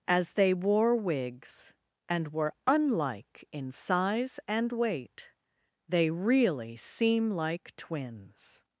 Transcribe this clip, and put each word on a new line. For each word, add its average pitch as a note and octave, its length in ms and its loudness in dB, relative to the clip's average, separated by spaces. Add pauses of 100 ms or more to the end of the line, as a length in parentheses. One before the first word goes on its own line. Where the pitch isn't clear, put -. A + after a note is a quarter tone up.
As F3+ 260 2
they F#3+ 200 4
wore G#3 420 2
wigs C3+ 760 -6 (360)
and E3 240 -2
were D3+ 200 -2 (140)
unlike G3+ 840 0
in C3+ 200 -8
size G3+ 760 -2
and A3+ 240 -2
weight A3+ 600 -4 (600)
they E3 180 4
really E3+ 680 2
seem A3+ 540 0
like E3 440 -4
twins. A#2 880 -10 (160)